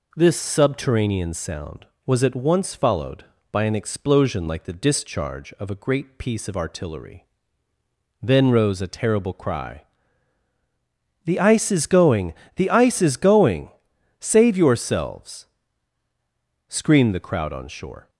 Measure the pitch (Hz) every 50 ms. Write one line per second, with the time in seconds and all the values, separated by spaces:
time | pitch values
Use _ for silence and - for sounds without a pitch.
0 | _ _ _ 156 165 175 - - - - - - 143 143 139 - - 139 120 110
1 | 107 104 101 92 87 82 82 - - - 82 76 73 82 82 - - _ _ _
2 | _ - 131 120 135 127 - 127 123 151 170 190 185 - - - - 123 101 80
3 | 71 65 69 - - _ _ _ _ _ - 104 107 107 107 104 - - - -
4 | _ 143 143 143 139 123 - 101 85 80 80 82 _ - 87 87 - 143 143 -
5 | - - - 98 76 69 67 67 71 - - _ 104 98 104 95 _ - 131 139
6 | 135 135 _ _ - 127 117 107 - - 92 92 82 80 - - 98 85 78 67
7 | 58 50 - 92 _ _ _ _ _ _ _ _ _ _ _ _ _ _ _ _
8 | _ _ _ _ - 110 131 135 135 127 120 117 110 104 98 90 98 90 - -
9 | - 113 107 104 92 95 90 - - 104 85 73 65 58 60 78 _ _ _ _
10 | _ _ _ _ _ _ _ _ _ _ _ _ _ _ _ _ _ _ _ _
11 | _ _ _ _ _ 160 180 - 175 208 226 214 - - 208 170 139 - 190 180
12 | 175 156 117 104 90 85 - - - _ _ - 185 180 180 226 247 254 - -
13 | 185 151 127 - - 190 214 214 185 120 90 76 69 - _ _ _ _ _ _
14 | _ _ _ _ - - - 220 233 240 190 185 170 139 120 113 - - 110 87
15 | 73 58 50 50 _ - - - - _ _ _ _ _ _ _ _ _ _ _
16 | _ _ _ _ _ _ _ _ _ _ _ _ _ _ - - - - 156 143
17 | 127 113 92 87 - - - 87 78 76 69 67 64 - - - - 69 50 -
18 | _ _ _